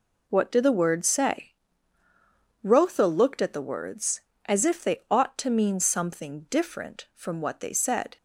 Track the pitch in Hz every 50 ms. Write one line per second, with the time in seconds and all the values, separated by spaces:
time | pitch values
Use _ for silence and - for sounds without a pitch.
0 | _ _ _ _ _ _ - 190 - - - 240 247 277 262 175 165 165 165 170
1 | 175 - - - - - - - - _ _ _ _ _ _ _ _ _ _ _
2 | _ _ _ _ _ _ _ _ _ _ _ _ - 196 226 277 349 359 - -
3 | 220 175 160 165 226 277 - - 202 - - 151 131 135 127 82 82 90 - 220
4 | - - - - _ _ _ _ _ - 202 196 233 330 339 - - 202 175 -
5 | _ _ 202 240 262 - _ - - 262 233 220 214 202 196 185 - - - 180
6 | 170 175 170 - 160 143 143 151 156 _ - 302 339 - - - 82 76 - -
7 | - _ _ - - 190 170 165 156 135 - _ - - - - - - 247 -
8 | - - - _